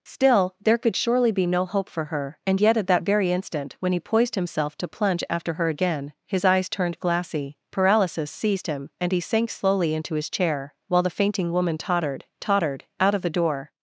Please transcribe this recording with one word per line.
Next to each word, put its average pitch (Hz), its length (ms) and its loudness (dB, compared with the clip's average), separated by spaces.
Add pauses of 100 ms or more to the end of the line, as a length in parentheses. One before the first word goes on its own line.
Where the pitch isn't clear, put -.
Still, 214 560 2
there 220 180 4
could 233 180 0
surely 240 360 2
be 185 140 2
no 180 200 2
hope 190 220 -2
for 160 180 -4
her, 143 400 -6
and 190 140 2
yet 214 180 4
at 190 100 -2
that 175 160 2
very 196 280 0
instant 156 480 -4
when 185 140 0
he 180 60 0
poised 233 360 0
himself 156 420 -2
to 170 100 -6
plunge 190 420 -2
after 170 240 -2
her 165 160 0
again, 151 440 -2 (120)
his 185 180 -2
eyes 190 260 2
turned 175 300 -2
glassy; 170 580 -4 (120)
paralysis 190 640 0
seized 208 340 -2
him, 143 240 -4 (100)
and 175 120 0
he 180 80 0
sank 226 320 -2
slowly 190 420 0
into 160 220 -4
his 151 140 -4
chair 147 440 -2 (140)
while 180 160 2
the 180 80 0
fainting 196 420 0
woman 175 240 0
tottered 165 480 -2 (140)
tottered 175 460 -2 (140)
out 196 140 4
of 196 80 -2
the 175 80 -2
door. 151 420 -2 (240)